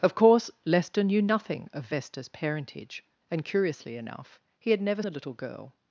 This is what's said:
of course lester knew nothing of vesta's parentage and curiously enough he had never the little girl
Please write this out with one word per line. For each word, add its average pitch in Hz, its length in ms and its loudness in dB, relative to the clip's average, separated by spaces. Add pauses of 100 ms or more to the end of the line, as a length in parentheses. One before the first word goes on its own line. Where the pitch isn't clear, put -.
of 185 140 4
course 226 340 6 (160)
lester 175 380 2
knew 196 180 2
nothing 208 520 -2
of 147 120 -8
vesta's 135 420 -6
parentage - 760 -8 (260)
and 160 160 -4
curiously 160 520 -2
enough 117 420 -14 (180)
he - 140 -2
had 202 100 2
never 202 220 -2
the 202 100 -4
little 143 220 -10
girl 120 400 -12 (160)